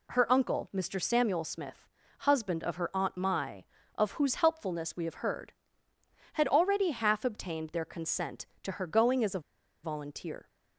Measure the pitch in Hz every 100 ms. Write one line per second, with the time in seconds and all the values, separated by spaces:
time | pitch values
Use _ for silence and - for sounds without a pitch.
0 | - - - 262 247 135 - 190 - 185
1 | - 240 233 175 160 - 147 - _ _
2 | _ _ - 285 214 165 165 180 175 190
3 | 190 - 185 170 131 101 - _ _ -
4 | 208 - 277 - 320 320 196 170 165 -
5 | 165 - 220 - - _ _ _ _ _
6 | _ _ - - 302 302 370 403 370 247
7 | 220 214 247 214 180 160 160 170 156 -
8 | 160 - 151 - - _ - - 175 220
9 | 240 262 214 180 - _ _ _ 165 151
10 | 147 - 170 - - _ _